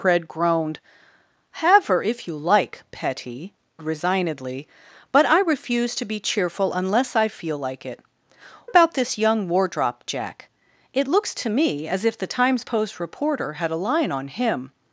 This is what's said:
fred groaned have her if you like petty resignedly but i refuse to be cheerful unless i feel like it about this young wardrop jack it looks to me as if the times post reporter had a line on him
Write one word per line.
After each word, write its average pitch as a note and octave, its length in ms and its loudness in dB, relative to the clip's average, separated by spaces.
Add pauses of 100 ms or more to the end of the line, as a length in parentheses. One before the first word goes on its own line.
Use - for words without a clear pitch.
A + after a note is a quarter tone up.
fred F3 260 2
groaned D#3+ 520 0 (720)
have F#4+ 340 4
her F3+ 160 2
if F#3 240 -4
you E3 100 -6
like D#3 540 2
petty C3 640 -6 (280)
resignedly D#3 840 -2 (440)
but C#4+ 140 6
i D4+ 140 4
refuse B3 560 0
to A#3+ 100 -4
be G#3+ 140 -6
cheerful F#3 520 0
unless F#3+ 440 0
i A3 140 4
feel D#3+ 280 -4
like C3+ 260 -6
it B2 160 -10 (640)
about E4+ 280 4
this - 240 -2
young G#3+ 320 0
wardrop E3+ 560 0
jack A2 420 -8 (460)
it C4 160 0
looks G4 260 0
to - 140 -4
me F#3+ 400 0
as F#3 160 -2
if A3+ 120 0
the - 80 -4
times B3+ 380 0
post A3 400 -4
reporter E3+ 540 -4
had D#3 160 -2
a D#3+ 60 -2
line A3 360 0
on C#3 160 -4
him C#3 440 -2 (220)